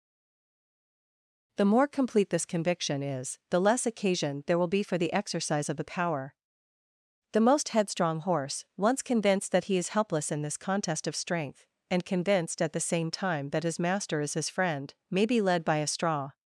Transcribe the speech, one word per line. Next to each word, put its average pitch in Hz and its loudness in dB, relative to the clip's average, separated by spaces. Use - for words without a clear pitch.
The 202 2
more 233 6
complete 220 2
this 170 0
conviction 165 -2
is, 135 -6
the 180 2
less 214 4
occasion 170 -2
there 175 2
will 175 2
be 196 2
for 185 -2
the 170 0
exercise 160 -2
of 147 -2
the 175 -6
power. 156 -4
The 220 4
most 262 4
headstrong 175 0
horse, 151 -2
once 226 2
convinced 202 2
that 180 2
he 190 0
is 175 -2
helpless 175 -2
in 151 -2
this 147 -6
contest 190 -4
of 156 -4
strength, - -6
and 180 0
convinced 180 0
at 160 0
the 165 -4
same 165 -2
time 151 -4
that 160 -2
his 165 -2
master 175 -2
is 147 -4
his 156 -2
friend, 151 -2
may 185 2
be 233 2
led 180 2
by 160 2
a 151 0
straw. 143 -2